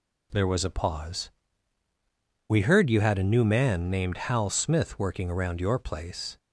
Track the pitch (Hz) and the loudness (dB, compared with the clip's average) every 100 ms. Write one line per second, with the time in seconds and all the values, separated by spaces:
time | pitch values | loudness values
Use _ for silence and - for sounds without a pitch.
0 | _ _ _ 104 95 90 87 - 95 78 | _ _ _ 0 2 0 -2 -2 -4 -4
1 | 78 90 - _ _ _ _ _ _ _ | -8 -10 -12 _ _ _ _ _ _ _
2 | _ _ _ _ _ 110 101 196 156 110 | _ _ _ _ _ 2 4 4 4 4
3 | 110 98 95 120 110 110 135 87 87 95 | 2 2 2 4 4 2 2 0 -2 -2
4 | 92 - - 123 101 - - 160 - - | -2 -4 -4 -2 -2 -2 0 0 -2 -4
5 | 98 - 90 87 90 85 92 127 - 80 | -4 -4 -4 -2 -2 -2 0 -2 -4 -10
6 | 87 - - - _ | -10 -10 -12 -14 _